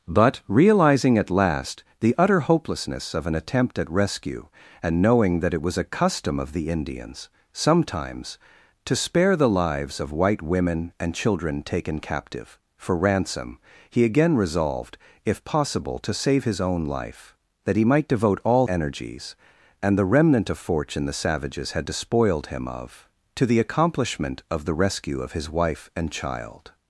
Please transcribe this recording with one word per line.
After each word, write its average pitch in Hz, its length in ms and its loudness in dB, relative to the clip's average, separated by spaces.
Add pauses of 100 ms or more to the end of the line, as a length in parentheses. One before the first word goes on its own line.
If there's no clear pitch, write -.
But, 104 400 4
realizing 143 680 6
at 98 120 0
last 87 540 0 (160)
the 113 180 2
utter 185 240 4
hopelessness 87 720 -2
of 80 140 -4
an 80 80 0
attempt 123 420 -2
at 78 120 -4
rescue, 80 580 -4 (340)
and 85 200 0
knowing 101 400 4
that 85 120 0
it 80 80 -2
was 85 160 -2
a 87 60 -2
custom 87 560 -2
of 69 140 -8
the 80 160 -4
Indians, 65 600 -8 (240)
sometimes, 73 840 -2 (480)
to 135 100 0
spare 185 400 0
the 147 140 2
lives 78 500 -2
of 71 120 -6
white 92 300 0
women 85 580 0
and 85 160 -4
children 80 460 -2
taken 78 380 -4
captive, - 580 -10 (200)
for - 200 -2
ransom, 85 600 0 (300)
he 120 140 2
again 147 320 4
resolved, 78 640 -2 (260)
if 101 200 -2
possible, 92 560 -4
to - 140 -6
save 139 320 0
his 104 140 -2
own 90 280 0
life, 64 480 -8 (300)
that 98 100 2
he 110 100 4
might 143 220 4
devote 101 360 2
all 123 240 4
energies, 69 680 -4 (440)
and 98 160 4
the 98 80 4
remnant 127 440 4
of 82 100 -4
fortune 73 460 -2
the 71 80 -4
savages 71 580 -4
had 76 160 -6
despoiled 98 640 0
him 64 220 -8
of, 62 400 -14 (260)
to 139 100 2
the 113 140 4
accomplishment 113 880 -2
of 80 140 -4
the 82 100 -2
rescue 78 460 -2
of 64 140 -8
his 76 160 -6
wife 80 440 -2
and 82 160 -4
child. 58 640 -10 (180)